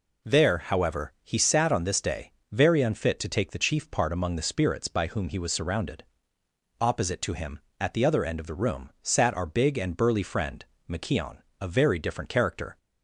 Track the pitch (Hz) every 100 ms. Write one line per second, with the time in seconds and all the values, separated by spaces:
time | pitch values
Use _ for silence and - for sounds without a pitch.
0 | _ _ 110 139 143 87 - 95 87 73
1 | 73 _ - 117 - 151 160 107 87 98
2 | 90 58 - _ _ 107 156 165 117 104
3 | 127 - - - 98 113 - 151 - -
4 | 80 85 90 85 - - 151 71 - 90
5 | 85 110 87 92 85 - 82 104 82 -
6 | - _ _ _ _ _ _ _ 117 120
7 | 92 87 - 80 78 71 _ _ 95 113
8 | 131 147 78 80 78 80 117 67 67 _
9 | - - 120 92 87 117 139 127 92 85
10 | 117 110 90 104 73 60 - _ - 87
11 | - 123 73 - _ _ 95 98 147 87
12 | - - - 120 98 - 85 - _ _